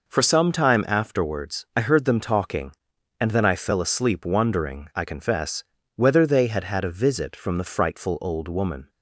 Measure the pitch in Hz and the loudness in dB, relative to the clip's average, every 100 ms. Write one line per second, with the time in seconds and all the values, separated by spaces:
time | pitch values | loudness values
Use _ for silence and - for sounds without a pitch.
0 | _ - 127 160 175 170 139 117 98 104 | _ 0 2 2 2 2 4 4 2 -2
1 | 110 - 78 73 73 - - 123 110 151 | -2 -4 -4 -4 -8 -12 -6 -4 2 2
2 | 131 117 - 107 95 78 69 _ _ _ | 4 0 0 -2 0 -6 -8 _ _ _
3 | _ _ 117 110 107 87 - 98 85 - | _ _ 0 2 2 2 0 0 0 0
4 | 123 87 87 98 117 92 73 69 76 - | 0 0 0 0 2 0 -4 -8 -10 -8
5 | 85 73 - 92 76 - _ _ _ - | -6 -6 -2 -2 -4 -8 _ _ _ 0
6 | 127 156 156 139 120 110 87 98 92 87 | 4 4 4 4 2 -2 -2 -4 -4 0
7 | 131 123 69 - - 87 90 - 85 - | 0 0 -8 -6 -4 -2 -2 0 0 0
8 | 95 85 90 80 80 87 95 67 67 _ | -6 -4 -4 -4 -4 -4 -4 -6 -12 _